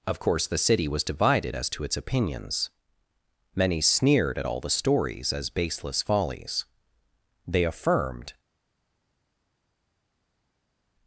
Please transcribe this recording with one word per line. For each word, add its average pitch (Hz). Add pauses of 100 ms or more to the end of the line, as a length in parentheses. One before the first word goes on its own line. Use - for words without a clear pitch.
Of 90
course 85
the 82
city 85
was 73
divided 101
as 64
to -
its -
opinions. 85 (840)
Many 92
sneered 110
at -
all 62
the -
stories 104
as 71
baseless 78
follies. 95 (800)
They 90
affirmed 80 (2750)